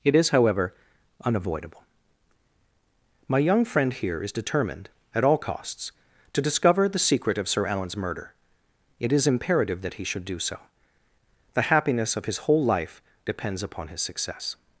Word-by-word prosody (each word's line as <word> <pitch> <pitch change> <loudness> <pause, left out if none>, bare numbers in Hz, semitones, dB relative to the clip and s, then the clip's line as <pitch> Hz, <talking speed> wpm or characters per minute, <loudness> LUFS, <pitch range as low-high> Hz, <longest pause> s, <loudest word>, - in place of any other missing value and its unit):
It 140 +1 +5
is, 165 +1 +7
however, 105 -8 +4 0.5
unavoidable. 85 -8 -3 1.4
My 135 0 +3
young 190 +11 +5
friend 140 - +1
here 90 -10 -4
is 100 - -5
determined, 115 -1 -3 0.2
at - - 0
all - - +6
costs, - - -7 0.4
to - - +2
discover 175 +7 +4
the 195 -1 -3
secret 130 - +3
of 100 -2 -3
Sir 105 0 +1
Alan's 95 -1 -4
murder. 90 -4 -6 0.7
It 120 +3 -1
is 145 0 +4
imperative 130 - +1
that 90 - -6
he 95 - -9
should 95 0 -4
do 95 -3 -6
so. - - -2 1.0
The - - +2
happiness 140 -8 +3
of 110 - -6
his 110 -3 -3
whole 150 0 +3
life 100 -10 -1 0.2
depends 95 -3 -5
upon - - -9
his - - -5
success. - - -4
115 Hz, 160 wpm, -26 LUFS, 95-145 Hz, 1.4 s, is